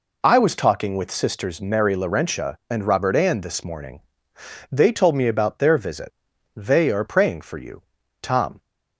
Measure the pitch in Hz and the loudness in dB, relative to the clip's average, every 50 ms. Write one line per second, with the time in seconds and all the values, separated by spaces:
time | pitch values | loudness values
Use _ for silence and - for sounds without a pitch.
0 | _ _ _ _ - 147 208 262 233 - - - - 117 101 - - 101 95 95 | _ _ _ _ 2 4 6 6 4 2 0 2 2 2 2 2 -2 -4 -2 -4
1 | 92 - - - - 113 - - - 95 85 - 98 98 107 110 107 101 98 92 | -4 -6 -4 -4 -2 -2 -2 -4 -6 -8 -6 -8 -6 -2 0 2 2 2 0 0
2 | 92 87 92 117 170 165 - - 76 69 - _ _ _ 120 110 98 104 98 90 | -2 -2 0 -2 -2 -2 -4 -4 -6 -6 -8 _ _ _ -6 -4 0 2 2 2
3 | 95 95 101 143 185 190 147 104 85 87 - - - 87 82 78 71 67 64 - | 2 2 2 2 2 0 -2 -4 -6 -8 -10 -10 -10 -10 -10 -10 -12 -14 -16 -18
4 | _ _ _ _ _ _ _ - - - - - - _ 131 127 160 226 233 - | _ _ _ _ _ _ _ -20 -20 -20 -20 -20 -14 _ 2 4 4 4 4 4
5 | 190 175 147 135 127 117 104 107 107 107 - _ 143 151 165 131 98 90 76 - | 2 2 4 2 0 0 2 0 -2 -2 -2 _ 2 2 2 2 0 -6 -8 -8
6 | - - _ _ _ _ _ _ _ _ _ 107 101 110 139 165 165 135 104 101 | -14 -16 _ _ _ _ _ _ _ _ _ -14 -2 2 2 2 2 2 0 -2
7 | 107 - - 185 208 165 90 80 - - - 73 64 58 50 - _ _ _ _ | -4 0 2 2 2 2 -2 -8 -12 -12 -12 -12 -12 -14 -16 -18 _ _ _ _
8 | _ _ _ _ - - 127 127 95 67 - - _ _ _ _ _ _ _ | _ _ _ _ -6 -2 -2 -2 -2 -2 -8 -16 _ _ _ _ _ _ _